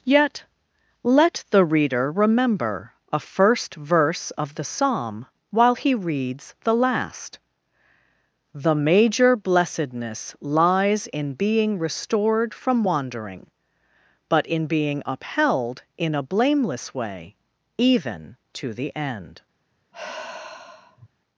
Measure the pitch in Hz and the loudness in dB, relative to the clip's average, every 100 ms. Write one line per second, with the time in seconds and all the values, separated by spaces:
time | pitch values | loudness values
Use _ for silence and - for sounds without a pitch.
0 | - 285 294 - - _ _ _ _ _ | 4 4 4 -2 -18 _ _ _ _ _
1 | 240 269 339 - - 202 170 156 147 123 | 2 6 4 0 2 4 6 4 2 0
2 | 135 175 214 226 254 190 117 92 117 _ | -2 2 2 4 2 0 -2 -4 -10 _
3 | _ 151 - - 196 240 - - 147 170 | _ -6 -4 4 4 4 -4 -12 0 2
4 | 147 175 - - 147 147 147 - 277 208 | 2 -2 -10 -8 -8 -6 -10 -2 -2 0
5 | 117 107 131 _ _ 208 240 240 285 247 | -4 -8 -14 _ _ 2 2 4 0 0
6 | 175 143 127 131 - _ 226 233 254 208 | -2 -2 -4 -6 -14 _ 0 0 0 -2
7 | 95 - - - _ _ _ _ _ _ | -6 -10 -18 -20 _ _ _ _ _ _
8 | _ _ _ _ _ 147 151 151 147 190 | _ _ _ _ _ -2 0 2 4 6
9 | 226 208 254 240 196 180 175 - 139 123 | 4 4 2 2 2 2 2 -4 -6 -6
10 | 117 110 - - 143 151 170 190 196 208 | -8 -10 -14 -12 -2 2 4 4 2 0
11 | - 151 147 131 202 220 214 196 160 - | -4 -6 -6 -2 0 0 0 -2 -4 -6
12 | - 220 214 220 226 - 269 247 202 156 | -2 0 2 0 -2 -4 0 0 2 0
13 | 131 120 107 95 - _ _ _ _ _ | -2 -8 -10 -12 -18 _ _ _ _ _
14 | _ _ _ 160 - 160 156 156 147 143 | _ _ _ 0 2 -4 -2 -2 -2 -4
15 | - 131 - - 302 156 120 131 _ - | -6 -10 -6 0 0 0 -2 -8 _ -6
16 | 165 147 135 190 262 294 220 131 - 135 | -4 -4 -2 0 2 2 -2 -4 -8 -8
17 | 110 92 85 _ _ _ _ - 254 247 | -8 -10 -14 _ _ _ _ 0 2 2
18 | 131 85 78 120 _ - 131 107 147 151 | 0 -10 -14 -20 _ -10 -8 -6 -8 -6
19 | 147 110 82 82 _ _ _ _ _ - | -6 -8 -12 -20 _ _ _ _ _ -16
20 | - - - - - - - - _ _ | -14 -12 -14 -16 -16 -18 -20 -20 _ _
21 | - _ _ | -20 _ _